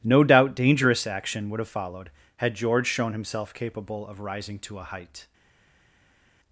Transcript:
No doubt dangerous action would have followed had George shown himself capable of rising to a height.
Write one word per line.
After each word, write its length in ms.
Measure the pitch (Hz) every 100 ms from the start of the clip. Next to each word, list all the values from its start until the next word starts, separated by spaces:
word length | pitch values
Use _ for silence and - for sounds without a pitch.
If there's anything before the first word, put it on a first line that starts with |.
No 200 | 110 135
doubt 320 | 143 131 135
dangerous 500 | 127 127 143 127 113
action 440 | 110 98 - 113 104
would 100 | 110
have 100 | 110
followed 400 | 107 92 90 95 _ _ _
had 180 | 120
George 320 | 104 117 120 123
shown 260 | - 113
himself 400 | 110 104 110 104
capable 540 | - 117 110 98 104 104
of 120 | 98
rising 380 | 101 101 101 101
to 200 | - 101
a 40 |
height. 440 | 90 95 90 - - _ _ _ _ _ _ _ _ _ _ _ _